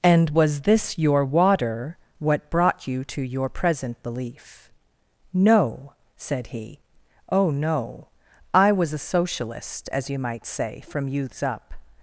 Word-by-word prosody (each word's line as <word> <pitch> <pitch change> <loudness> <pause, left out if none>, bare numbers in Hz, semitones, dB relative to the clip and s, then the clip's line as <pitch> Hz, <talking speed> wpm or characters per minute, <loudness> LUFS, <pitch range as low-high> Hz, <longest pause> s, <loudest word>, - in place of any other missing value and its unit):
"And 165 -3 +6
was 150 -2 +3
this 215 +5 +3
your 145 -3 +3
water 150 - +2 0.2
what 150 -1 0
brought 170 -3 +2
you 130 0 -3
to 140 - -7
your 130 +1 -3
present 135 -9 -2
belief?" 120 0 -10 0.6
"No," 185 - +3 0.2
said 130 -5 -4
he, 115 -5 -11 0.5
"oh, 190 -3 +3
no. 145 -3 -3 0.5
I 195 +3 +7
was 175 -6 +1
a 150 - -4
Socialist, 145 -9 -3
as 135 +1 -3
you 140 - -4
might 120 -4 -6
say, - - -3
from 140 -2 -4
youths 135 -1 -5
up. - - -4
145 Hz, 140 wpm, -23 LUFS, 130-170 Hz, 0.6 s, I